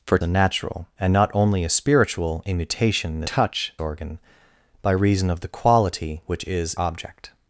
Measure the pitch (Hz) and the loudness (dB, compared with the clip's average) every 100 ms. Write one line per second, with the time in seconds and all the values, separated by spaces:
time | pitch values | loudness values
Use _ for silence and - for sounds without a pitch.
0 | - 92 85 95 95 - - - 82 _ | 0 0 2 2 2 0 -8 -10 -12 _
1 | 92 98 107 104 104 98 82 - - 143 | 2 4 4 2 2 2 0 -2 2 4
2 | 107 - 82 80 - 90 80 - 113 - | 4 0 -4 -4 -4 -4 -4 0 0 0
3 | 82 78 80 - 110 - - - 80 76 | -4 -6 -4 -2 -2 -2 -10 -8 -8 -6
4 | 78 82 _ _ _ _ _ _ 98 95 | -10 -12 _ _ _ _ _ _ 0 2
5 | 101 95 92 87 - - 120 117 98 - | 4 2 0 -2 -6 0 4 4 4 -2
6 | 80 78 - 85 - 90 82 - 85 82 | -8 -8 -6 -8 -4 -4 -4 -2 -4 -4
7 | - _ - _ | -16 _ -20 _